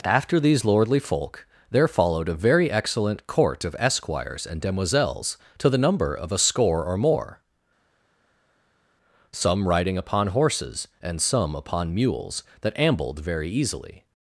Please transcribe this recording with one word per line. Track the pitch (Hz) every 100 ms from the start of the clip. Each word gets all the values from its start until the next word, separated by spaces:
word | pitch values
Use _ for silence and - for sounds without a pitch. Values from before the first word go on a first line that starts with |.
After | 92 120 - 170
these | 147 143
lordly | 110 104 110 139
folk | - 73 73 - - _ _
there | 127 156
followed | - 87 80 82
a |
very | 80 110 170 170
excellent | 107 - - 104 104 -
court | - 107 65
of | 87 -
esquires | 123 - - 73 62 -
and | - 82
demoiselles | 95 95 92 139 104 - - - - -
to | 143
the | 127
number | 143 202 71
of | 73 82
a | 98
score | - - 107 80
or | 85 92
more; | 147 76 - - _ _ _ _ _ _ _ _ _ _ _ _ _ _ _ _ _ _ _
some | - - 95 92
riding | 87 90 92
upon | - 104 101
horses | 104 151 - 64 - - _
and | - 82
some | - 127 82
upon | 73 - 87 85
mules | 92 127 65 - - - _
that | 107 -
ambled | 160 101 65 76
very | 82 82 78
easily. | 117 120 67 - - _ _